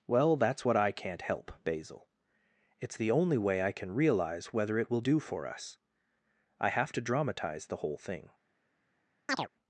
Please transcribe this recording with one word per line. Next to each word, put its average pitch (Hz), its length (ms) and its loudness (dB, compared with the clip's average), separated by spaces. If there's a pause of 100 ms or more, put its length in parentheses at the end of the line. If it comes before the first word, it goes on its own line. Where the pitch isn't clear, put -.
"Well, 143 280 6
that's 135 300 2
what 117 120 4
I 104 160 4
can't 90 300 -8
help, - 300 -4 (120)
Basil. - 440 -4 (720)
It's - 160 -10
the 110 160 0
only 160 260 4
way 95 240 2
I 95 100 2
can 95 220 -8
realize 92 600 0
whether 107 240 0
it 113 120 -2
will 117 120 2
do 139 200 4
for 82 260 -6
us. - 320 -12 (840)
I 107 100 2
have 123 240 -2
to 123 80 -2
dramatize 117 680 -4
the 95 100 -6
whole 73 200 -4
thing." - 320 -8 (1400)